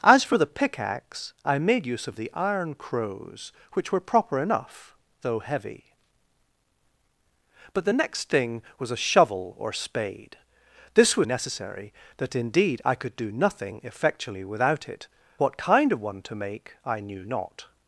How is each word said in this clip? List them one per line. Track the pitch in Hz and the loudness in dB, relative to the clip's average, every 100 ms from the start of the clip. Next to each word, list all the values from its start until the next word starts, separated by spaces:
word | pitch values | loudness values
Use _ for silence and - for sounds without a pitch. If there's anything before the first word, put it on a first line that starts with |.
As | - 262 | 8 8
for | - 226 | 6 2
the | 156 | 2
pickaxe, | - 277 - 104 107 _ - - _ | 0 -2 -2 -6 -6 _ -14 -14 _
I | 147 143 | 0 2
made | 175 247 | 2 2
use | 127 117 - | 0 -6 -6
of | |
the | 110 110 | -8 -8
iron | 160 190 202 170 | -4 -2 -2 -4
crows, | 143 - 123 107 98 - - - _ - | -8 -4 -2 -2 -6 -12 -16 -18 _ -6
which | - - | -6 -2
were | 185 | -4
proper | - 233 - 135 | 2 2 2 -2
enough, | 175 - - - - _ _ _ | 0 -2 -4 -20 -20 _ _ _
though | 127 113 | -4 -4
heavy; | - 143 104 - _ _ _ _ _ _ _ _ _ _ _ _ _ _ _ _ _ _ - | -4 -6 -6 -14 _ _ _ _ _ _ _ _ _ _ _ _ _ _ _ _ _ _ -4
but | 196 | -2
the | 185 | 2
next | 247 320 - - | 2 0 -4 2
thing | 147 120 117 - - | 2 2 -4 -10 -10
was | 120 | -6
a | 120 | -4
shovel | - 196 104 95 92 - | 4 6 6 4 -6 -6
or | 107 | -6
spade; | - - 127 104 98 - - _ _ _ - - | -6 -6 -4 -4 -6 -18 -20 _ _ _ -20 2
this | - 233 - | 6 6 4
was | |
necessary, | 123 123 135 - 98 95 104 - - - | 0 0 -4 -8 -10 -12 -14 -20 -20 -8
that, | 131 | -4
indeed, | 127 117 156 196 - | -2 2 2 2 0
I | 127 127 | -2 -2
could | 123 - | -4 -6
do | 110 | -6
nothing | 110 196 - 98 101 | 0 0 0 -10 -10
effectually | 120 - 156 - - 98 | -14 -2 -2 -2 -10 -10
without | 95 107 131 156 - | -8 0 2 2 -6
it; | - - _ _ _ | -14 -16 _ _ _
what | 139 - | -2 0
kind | - 233 294 | 4 6 6
of | 123 | 0
one | 104 98 | -4 -8
to | - | -12
make | 110 101 104 - - | -8 -8 -8 -14 -12
I | 131 110 | -6 -4
knew | 101 98 | -6 -10
not. | 98 123 90 - - _ | -6 -6 -6 -14 -20 _